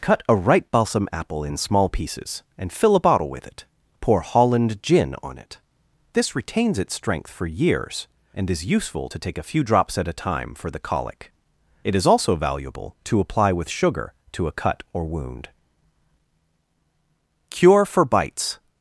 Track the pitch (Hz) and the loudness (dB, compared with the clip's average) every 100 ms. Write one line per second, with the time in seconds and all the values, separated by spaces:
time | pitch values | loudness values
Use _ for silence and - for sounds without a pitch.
0 | - 156 - 107 92 185 - 117 110 113 | 2 0 2 2 4 2 2 0 2 0
1 | 101 82 - 76 73 73 - 101 95 - | -2 -4 -6 -6 -6 -6 0 2 2 -2
2 | 78 - - - _ - 92 - 220 196 | -6 -10 -12 -14 _ -12 -10 0 4 4
3 | 175 117 73 65 50 - - _ _ _ | 4 2 0 -8 -14 -20 -20 _ _ _
4 | - 98 - 120 123 120 117 104 - 170 | 2 2 4 4 4 4 0 -2 2 2
5 | 69 65 - - - - _ _ _ _ | 2 -6 -14 -16 -20 -20 _ _ _ _
6 | _ 233 240 139 - 220 233 131 - - | _ -4 -2 -6 -4 -2 0 -2 -4 -6
7 | - 87 - - 85 82 165 67 - - | -4 -4 -6 -8 -6 -2 0 0 -4 -12
8 | - _ _ - 92 85 92 214 - 76 | -14 _ _ -6 -4 -4 -2 -2 -2 -8
9 | 65 80 92 85 - 156 117 107 - - | -8 -8 -8 -8 -4 -4 2 2 2 -2
10 | 85 - 95 71 60 71 80 73 - 76 | -4 -6 -4 -4 -6 -10 -10 -10 -4 -4
11 | 60 - - _ _ _ _ _ - 95 | -4 -12 -20 _ _ _ _ _ -2 2
12 | 139 240 - 85 73 69 67 - 50 _ | 4 4 2 0 -2 -4 -8 -12 -14 _
13 | - 110 92 - 101 87 82 - 180 85 | -2 0 0 2 2 2 -4 0 0 0
14 | 50 _ _ - 80 - 95 - - 87 | -10 _ _ -6 -6 -2 -2 -2 -8 -6
15 | 80 80 64 62 - _ _ _ _ _ | -4 -6 -8 -12 -18 _ _ _ _ _
16 | _ _ _ _ _ _ _ _ _ _ | _ _ _ _ _ _ _ _ _ _
17 | _ _ _ _ _ - 175 202 202 - | _ _ _ _ _ 6 8 8 4 2
18 | 143 104 - - - - _ _ | 4 2 0 -6 -8 -8 _ _